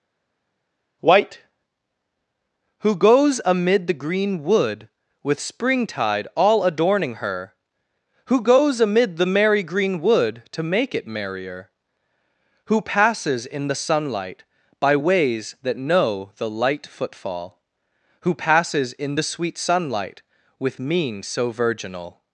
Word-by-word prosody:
White - - +5 1.4
Who 215 0 +2
goes 250 - +5
amid 180 +1 +2
the 185 - +1
green 180 +4 -3
wood 110 - 0 0.3
With 145 +1 -1
springtide 225 - -1
all 210 -1 +4
adorning 165 - +1
her? 90 -2 -7 0.7
Who 260 +1 +2
goes 255 +2 +4
amid 225 -4 +3
the 180 +2 +1
merry 205 +2 +3
green 185 0 -2
wood 115 - +2
To 160 - -6
make 200 +11 -1
it - - -4
merrier? 95 -3 -8 1.0
Who 220 0 +1
passes 200 - +1
in 140 0 -7
the 140 - -2
sunlight 135 - -3 0.3
By 140 +1 +3
ways 140 - +1
that 130 - -3
know 130 - 0
the 115 - -4
light 125 +7 -1
footfall? 90 0 -9 0.6
Who 180 - 0
passes 155 -6 +1
in 145 0 -6
the 155 - 0
sweet 165 +2 -4
sunlight 150 - -2 0.4
With 130 -1 -4
mien 130 - -3
so 120 +3 -3
virginal? 105 -7 -5
160 Hz, 120 wpm, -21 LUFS, -, 1.4 s, White